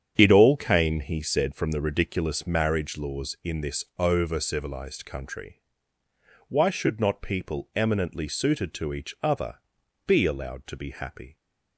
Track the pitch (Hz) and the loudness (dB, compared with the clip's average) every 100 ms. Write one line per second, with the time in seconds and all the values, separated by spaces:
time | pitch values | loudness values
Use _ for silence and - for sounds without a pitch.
0 | _ - 101 98 117 147 - 90 80 80 | _ 6 8 10 10 6 2 4 4 0
1 | 71 80 76 76 69 - 82 76 76 73 | -2 -6 -2 0 -2 -2 -2 0 -2 0
2 | 85 - 80 73 - 85 78 80 76 76 | 0 0 -2 -4 -2 0 2 0 -4 -8
3 | 73 69 69 - 85 80 73 - - - | -6 -6 -8 -8 -6 -4 -4 -8 -12 -2
4 | 90 87 82 80 - 76 71 67 67 - | 2 2 0 -2 -4 -4 -6 -8 -10 -14
5 | - 73 67 - 50 - _ _ _ _ | -12 -12 -10 -12 -14 -20 _ _ _ _
6 | _ _ _ - _ 135 180 - 139 107 | _ _ _ -20 _ 2 2 2 -2 0
7 | 104 - - 95 - 73 - 98 110 104 | -2 -2 -4 -6 -4 -8 -4 -2 0 0
8 | 85 - 76 - 139 151 87 - 78 71 | -2 -4 -6 -2 -2 -2 -4 -6 -6 -6
9 | - - 151 143 60 - _ _ _ _ | -10 -6 -4 -2 -4 -10 _ _ _ _
10 | - 185 87 69 65 64 - 69 71 - | 2 2 2 -2 -8 -10 -14 -12 -10 -8
11 | 65 - 69 _ _ _ _ | -10 -10 -20 _ _ _ _